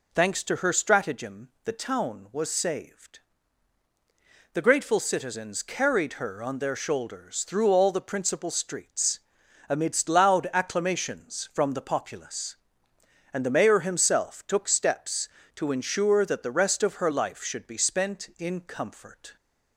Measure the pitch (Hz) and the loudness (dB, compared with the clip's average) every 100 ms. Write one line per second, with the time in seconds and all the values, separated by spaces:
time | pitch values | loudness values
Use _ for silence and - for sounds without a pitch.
0 | _ - 185 - - 170 185 - - 202 | _ 0 2 0 -4 0 0 0 4 4
1 | 175 127 107 98 123 _ - 113 - 262 | 4 -6 -10 -12 -20 _ -8 -8 -4 -2
2 | 156 101 98 131 156 - 180 139 - _ | -2 -6 -10 -6 -4 -2 -2 -4 -8 _
3 | - - _ _ _ _ _ _ _ _ | -20 -20 _ _ _ _ _ _ _ _
4 | _ _ _ _ _ 175 175 277 - 202 | _ _ _ _ _ 0 4 2 2 -2
5 | - 113 127 110 107 98 - - 277 240 | 0 -4 -4 -10 -10 -10 -10 -2 2 2
6 | 143 - 117 95 120 135 139 131 - 143 | -2 -4 -8 -6 -8 -4 -4 -4 -2 -2
7 | 113 95 - - - 190 220 185 196 185 | -4 -12 -10 -8 -4 2 4 6 4 2
8 | - 202 180 170 170 - - 127 - - | -4 -4 -2 -4 -4 -6 -6 -10 -10 -4
9 | - - _ _ _ _ - 143 160 - | -2 -2 _ _ _ _ -4 -2 0 -2
10 | - 170 196 185 170 185 185 180 175 175 | 2 6 6 4 2 -2 0 -2 -2 -2
11 | - 90 - - - - 143 131 - 151 | -4 -8 -12 -12 -6 0 0 0 -2 -4
12 | - 104 78 - - - _ _ _ _ | -4 -16 -12 -10 -10 -12 _ _ _ _
13 | _ _ _ 135 127 139 214 208 170 175 | _ _ _ -4 2 6 6 6 2 0
14 | - 147 90 - - 196 - - 175 117 | 2 2 0 -10 -2 -2 0 2 2 0
15 | - - - _ _ - 151 131 - - | -6 -6 -8 _ _ -6 -2 -2 -2 0
16 | 208 208 196 139 123 139 190 - 202 - | 4 4 4 0 0 2 2 2 0 2
17 | 175 139 107 - - 123 - 113 - 185 | 0 2 -2 -4 -8 -8 -10 -2 -2 0
18 | 196 196 - - 170 180 180 - 113 - | -2 -6 -14 -8 -6 -6 -8 -8 -8 -10
19 | 107 - - _ _ _ _ | -20 -20 -20 _ _ _ _